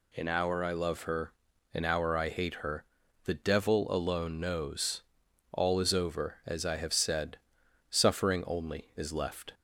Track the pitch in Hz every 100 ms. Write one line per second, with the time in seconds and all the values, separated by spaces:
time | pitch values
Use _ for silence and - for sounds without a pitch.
0 | _ - 82 85 87 87 87 85 85 82
1 | - 82 80 _ _ _ _ 82 82 85
2 | 82 80 80 85 87 - 76 76 - _
3 | _ _ - 80 - 104 104 107 98 92
4 | 85 87 82 80 87 87 71 71 - -
5 | _ _ _ _ _ - 90 92 90 92
6 | 87 78 73 - - 82 85 80 80 -
7 | - 78 73 - _ _ _ _ _ -
8 | 107 - 98 92 - 87 80 76 - -
9 | 76 78 69 - - -